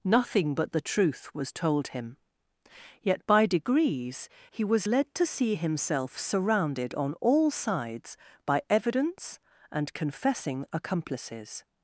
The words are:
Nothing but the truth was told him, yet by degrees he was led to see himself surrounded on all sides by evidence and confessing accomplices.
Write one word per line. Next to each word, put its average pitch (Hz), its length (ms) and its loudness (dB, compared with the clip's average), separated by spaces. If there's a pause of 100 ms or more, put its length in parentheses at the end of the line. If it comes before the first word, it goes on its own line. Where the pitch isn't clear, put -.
Nothing 190 520 2
but 160 160 0
the 156 100 0
truth - 540 0
was - 180 -6
told 147 360 0
him, 120 280 -10 (880)
yet - 240 -2
by 214 200 8
degrees 175 800 0 (200)
he - 140 -4
was 208 240 2
led 247 300 0
to 339 120 2
see 220 280 0
himself 156 640 -2
surrounded 180 800 0
on 143 200 -2
all 302 360 4
sides 117 640 -4 (280)
by 143 240 2
evidence 247 680 0 (320)
and 147 220 -4
confessing 143 760 -4
accomplices. - 920 -6 (180)